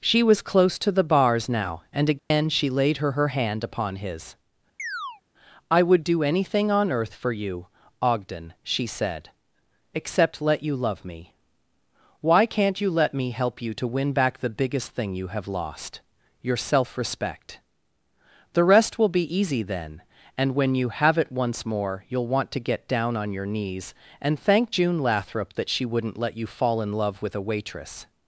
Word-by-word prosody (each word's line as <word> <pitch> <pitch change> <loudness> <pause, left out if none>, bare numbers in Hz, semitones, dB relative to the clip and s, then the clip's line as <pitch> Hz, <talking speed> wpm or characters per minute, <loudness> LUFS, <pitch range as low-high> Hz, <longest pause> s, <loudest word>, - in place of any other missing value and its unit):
She 230 +1 +5
was 215 -3 +6
close 185 -1 +3
to 205 - +2
the 190 0 +3
bars 130 -8 +4
now, 100 -9 -3
and 145 +1 +1
again 150 +1 +1
she 145 -2 +1
laid 140 +3 +2
her 145 0 0
her 145 +2 +1
hand 120 -6 -2
upon 110 -4 -4
his. 90 -5 -9 1.4
"I 170 +2 +7
would 180 -1 +5
do 165 -1 +1
anything 195 +7 +1
on 205 -1 +3
earth 115 -3 -2
for 125 - -3
you, 95 -5 -7 0.3
Ogden," 95 -9 -1
she - - 0
said, - - -5 0.6
"except 165 -2 +1
let 150 -1 +1
you 150 -2 -1
love 115 -8 -3
me. 85 -2 -14 0.9
Why 170 +7 +6
can't 200 -3 0
you 200 -1 +1
let 160 -4 +2
me 130 -2 -2
help 125 0 -3
you 115 -2 -4
to 125 - -4
win 135 +4 -1
back 130 -2 +1
the 125 - -2
biggest 130 +2 -3
thing 105 -6 -5
you 95 0 -6
have 100 +1 -7
lost, 95 -3 -7 0.4
your 125 0 -1
self 130 -1 +1
respect? 125 - -5 0.9
The 170 - +5
rest 210 +6 +6
will 220 -2 +4
be 175 -1 -1
easy 160 - 0
then, 85 -5 -8 0.3
and 135 0 0
when 135 -2 +3
you 130 -1 +1
have 155 +6 +3
it 160 - +1
once 125 -2 -3
more 100 -4 -4
you'll 125 -2 -3
want 135 +1 0
to 130 -4 -6
get - - -2
down 120 -2 0
on 105 -1 -4
your 100 0 -6
knees 100 -3 -6 0.3
and 145 +2 0
thank 215 - +3
June 175 -5 +1
Lathrop 110 -7 -1
that - - -3
she 130 - 0
wouldn't 115 -3 -3
let 115 0 -4
you 110 -1 -5
fall 115 +1 0
in 105 -1 -3
love 105 -2 -2
with 105 -1 -5
a, 100 - -3
waitress." 105 0 -7
125 Hz, 185 wpm, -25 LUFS, 105-155 Hz, 1.4 s, I